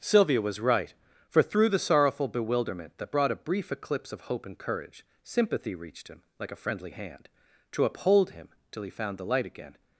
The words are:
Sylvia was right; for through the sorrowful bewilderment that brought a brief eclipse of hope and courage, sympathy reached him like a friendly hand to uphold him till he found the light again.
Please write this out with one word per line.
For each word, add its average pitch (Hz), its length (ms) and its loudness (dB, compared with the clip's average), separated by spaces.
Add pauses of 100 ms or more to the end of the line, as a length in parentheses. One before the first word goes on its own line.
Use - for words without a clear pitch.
Sylvia 151 380 6
was 101 180 -4
right; 107 360 0 (340)
for 156 140 6
through 214 260 4
the 190 100 2
sorrowful 143 520 2
bewilderment 110 680 -2
that - 160 -8
brought 143 220 2
a - 140 -6
brief 185 260 -4
eclipse - 420 -6
of 104 80 -12
hope - 240 -6
and 98 100 -12
courage, - 480 -8 (200)
sympathy 131 500 -2
reached 85 340 -12
him 80 140 -16 (160)
like 101 140 -10
a 101 100 -14
friendly 92 300 -6
hand 85 380 -14 (420)
to 147 120 0
uphold 190 460 2
him 82 200 -16 (200)
till 107 140 -10
he 95 80 -8
found 101 280 -6
the 92 80 -8
light 120 200 0
again. 78 320 -16 (220)